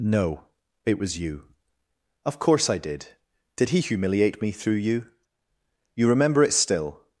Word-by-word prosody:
"No, 100 Hz, -8 st, 0 dB, 0.4 s
it 110 Hz, -2 st, +1 dB
was 95 Hz, -4 st, -4 dB
you." 75 Hz, -3 st, -8 dB, 0.8 s
"Of -, -, -4 dB
course -, -, +4 dB
I -, -, -2 dB
did; 75 Hz, -2 st, -9 dB, 0.5 s
did 125 Hz, -, +1 dB
he 180 Hz, +2 st, +3 dB
humiliate 105 Hz, -, 0 dB
me 105 Hz, -1 st, -2 dB
through 105 Hz, 0 st, -2 dB
you?" 115 Hz, +2 st, -1 dB, 0.9 s
"You 120 Hz, 0 st, +2 dB
remember 145 Hz, +4 st, +4 dB
it 145 Hz, -, +4 dB
still." 75 Hz, -1 st, +1 dB
105 Hz, 150 wpm, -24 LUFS, 85-115 Hz, 0.9 s, course